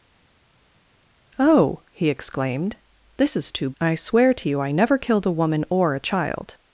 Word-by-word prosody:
Oh," 295 0 +4
he 160 -6 0
exclaimed, 140 - -5 0.4
"This 275 +2 +2
is 165 -6 -2
too! 135 - -4
I 165 -1 +1
swear 240 +10 +3
to 170 - -4
you 140 -1 -1
I 140 0 -3
never 230 - +3
killed 220 -6 0
a 190 - +2
woman 160 -2 0
or 180 -5 +2
a 135 - -5
child." 115 - -4
165 Hz, 160 wpm, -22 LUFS, 145-230 Hz, 0.4 s, Oh